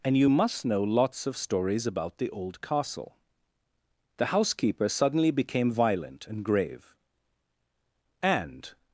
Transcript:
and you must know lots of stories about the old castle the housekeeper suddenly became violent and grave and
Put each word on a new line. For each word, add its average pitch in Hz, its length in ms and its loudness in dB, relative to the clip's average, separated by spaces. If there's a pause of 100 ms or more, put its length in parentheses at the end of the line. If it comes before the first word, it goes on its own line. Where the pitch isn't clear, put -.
and 135 140 2
you 139 120 6
must 156 380 2
know 104 160 0
lots 117 460 0
of 131 100 -6
stories 101 480 -2
about 90 320 -4
the 127 120 -4
old 92 320 -10
castle - 560 -6 (1000)
the 120 100 0
housekeeper 123 640 0
suddenly 156 420 2
became 127 400 0
violent 98 580 0
and 107 200 -8
grave 92 500 0 (1300)
and 127 540 -4 (180)